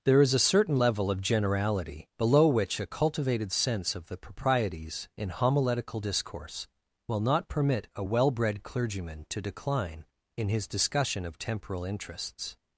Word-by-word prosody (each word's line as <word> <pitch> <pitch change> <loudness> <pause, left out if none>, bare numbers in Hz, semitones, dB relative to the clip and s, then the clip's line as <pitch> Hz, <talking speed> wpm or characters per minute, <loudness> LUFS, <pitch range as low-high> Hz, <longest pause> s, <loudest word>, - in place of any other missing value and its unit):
There 135 +1 +7
is 135 -2 +5
a 130 - +4
certain 160 - +5
level 115 -6 +2
of 95 -1 -2
generality 100 -6 0
below 145 +8 +6
which 110 - +2
a 100 - -4
cultivated 130 - -1
sense 100 -4 +1
of 85 -1 -11
the 90 - -9
proprieties 95 - -2
in 105 -2 -5
homiletical 125 +1 +1
discourse 105 -3 -4 0.4
will 110 -3 -2
not 150 - +2
permit 140 -4 0
a 100 - -5
well 120 +8 +3
bred 110 -4 -2
clergyman 90 -10 -5
to 105 - -4
decline 100 - -4 0.3
in 110 -4 -2
his 110 -2 -1
discussion 100 0 +1
of 85 -2 -9
temporal 100 -5 -5
interests. 100 +2 -7
110 Hz, 155 wpm, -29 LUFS, 95-130 Hz, 0.4 s, There